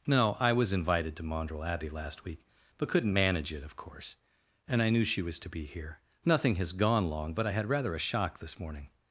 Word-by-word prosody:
"No, 125 -7 +5
I 120 -1 +5
was 120 -4 +2
invited 85 -3 +1
to 80 - -10
Maundrell 80 -1 -5
Abbey 85 -2 -4
last 75 -1 -9
week, 85 -2 -11 0.3
but - - -3
couldn't 105 -3 +2
manage 95 -6 +3
it, 75 -2 -9
of 75 0 -15
course. - - -12 0.5
And 120 -2 +2
I 110 - +4
knew 115 0 +4
she 110 -2 +1
was 85 -1 -4
to 90 - -10
be 80 -2 -8
here. 80 0 -12 0.2
Nothing 135 - +4
has 90 -1 -2
gone 105 -1 +3
long 75 +1 -5
but 115 +5 -1
I - - 0
had 105 +1 -1
rather 135 -10 0
a - - -5
shock - - -1
this - - -10
morning. 75 -2 -10
85 Hz, 230 wpm, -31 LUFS, 80-110 Hz, 0.5 s, No